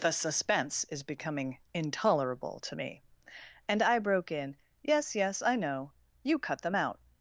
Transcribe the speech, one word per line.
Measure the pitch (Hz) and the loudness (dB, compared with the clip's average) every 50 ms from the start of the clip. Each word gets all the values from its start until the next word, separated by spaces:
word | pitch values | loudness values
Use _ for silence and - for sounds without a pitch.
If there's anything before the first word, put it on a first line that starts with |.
The | - 165 | 0 0
suspense | 151 - 165 160 151 - - - 214 175 135 151 - - - | 0 0 -2 -2 -2 -2 0 2 2 2 0 -2 -4 -6 -4
is | - 160 139 139 | -4 -6 -8 -6
becoming | - 147 - - 160 151 143 135 131 127 - _ _ - | -8 -8 -6 -4 -4 -4 -2 -4 -4 -6 -10 _ _ -4
intolerable | 175 156 151 135 - - 220 180 147 135 127 127 127 - - - - | -2 -2 -2 -2 2 4 4 4 4 2 0 -2 -4 -6 -8 -8 -8
to | - - | -10 -10
me, | 147 156 131 131 - - _ _ - _ _ - - - - - - - _ | -8 -6 -8 -8 -10 -14 _ _ -20 _ _ -20 -20 -20 -20 -20 -20 -12 _
and | - 208 214 | -2 2 4
I | 214 208 240 233 | 4 4 4 4
broke | 202 202 196 185 175 - | 4 4 2 2 2 -2
in, | 165 147 139 139 139 _ _ _ _ _ | -4 -4 -4 -6 -8 _ _ _ _ _
"Yes, | - - 302 294 285 - - | 2 2 2 2 2 0 0
yes, | 208 190 196 196 - | 0 0 0 0 0
I | - 233 254 | 2 2 2
know; | 240 175 143 139 135 135 147 _ _ _ _ _ _ | 2 0 0 -2 -2 -6 -8 _ _ _ _ _ _
you | _ 254 330 285 | _ 0 0 0
cut | - - 147 - | 0 -4 -4 -2
them | - 170 196 | -2 0 2
out. | 190 156 123 - _ _ _ _ _ | 2 2 0 -2 _ _ _ _ _